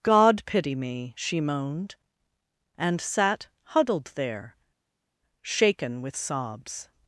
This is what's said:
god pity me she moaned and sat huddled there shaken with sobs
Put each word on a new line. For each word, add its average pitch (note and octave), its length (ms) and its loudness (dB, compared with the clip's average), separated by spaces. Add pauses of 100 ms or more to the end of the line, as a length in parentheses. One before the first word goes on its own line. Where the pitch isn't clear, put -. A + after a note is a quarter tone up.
god G#3+ 420 6
pity D3 300 0
me B2 400 -6
she - 240 -4
moaned D3 560 -4 (800)
and F3 240 -2
sat G3+ 460 -2 (160)
huddled A#3 520 0
there A#2 400 -6 (840)
shaken C#3 600 0
with C3+ 140 -10
sobs B2+ 760 -8 (180)